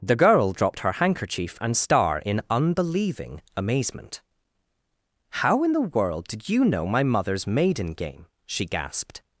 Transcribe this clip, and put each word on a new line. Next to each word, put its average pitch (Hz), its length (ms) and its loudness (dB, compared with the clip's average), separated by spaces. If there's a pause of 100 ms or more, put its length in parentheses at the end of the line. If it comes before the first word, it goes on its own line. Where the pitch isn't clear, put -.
The 98 140 2
girl 143 360 6
dropped - 280 0
her 95 140 0
handkerchief 104 680 -2
and 117 160 -2
star 87 420 2
in 101 300 -2
unbelieving 165 920 -2 (140)
amazement. 113 680 -4 (1080)
"How 220 340 2
in 320 100 2
the 320 80 2
world 98 460 -2
did - 220 -8
you 247 160 2
know 90 220 2
my 120 160 0
mother's 98 420 0
maiden 113 480 0
game?" 76 320 -8 (200)
she - 200 -4
gasped. - 560 -6 (180)